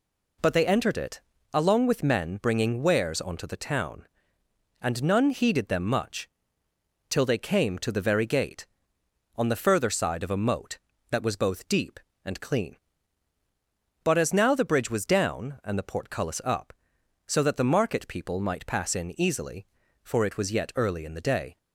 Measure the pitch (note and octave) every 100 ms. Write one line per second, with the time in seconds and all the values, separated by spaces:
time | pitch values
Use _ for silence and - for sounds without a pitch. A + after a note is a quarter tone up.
0 | _ _ _ _ D#3+ E3 E3 G#3 A#3 -
1 | C2+ - _ _ _ D3 E3 A3 B3 A#3
2 | C#3+ A#2 E2 G2 A#2 A2+ A2 A#2+ D#3 D#3
3 | E2+ D#2+ - E2+ E2+ F#2 - C#3 D#2+ G#1+
4 | - _ _ _ _ _ _ _ B2 A#2+
5 | D3 G#3 C#4+ C4 A#3+ D#3 G#2 F2+ F#2+ B2
6 | C#2+ - - _ _ _ _ _ _ _
7 | _ D3 B2 A#2 - G3+ B2 F2+ - G#2
8 | F#2+ G#2 A2+ C#3+ F2+ - - _ _ _
9 | _ _ _ - A#2 A2 - F#3 A#2 -
10 | F2+ E2+ F2+ G2 A2 E2+ - - _ _
11 | _ A#2 A2+ G2+ G2+ F#2 - G3 F#2 -
12 | _ _ F#2+ F#2+ - C3+ E2 - _ _
13 | _ _ _ _ _ _ _ _ _ _
14 | D#3+ D#3+ D#3+ F#3+ A3+ C#4 F#3+ D3 A#2 A2+
15 | - F#3+ B2+ C2+ A#2+ C#3 - G2+ - -
16 | - - E2+ - - G2 - - _ _
17 | _ _ - - D3 - B2+ F3 A3+ -
18 | - F#2 - F2+ G2+ F2+ - G#2+ F2 F#2+
19 | E2+ - F3+ C#3+ C#2 D2+ - _ _ _
20 | - A#2+ G#2 - G2 G#2+ D#2+ - G#2+ E2+
21 | D#2 D#2+ B2+ A#2 C2+ - _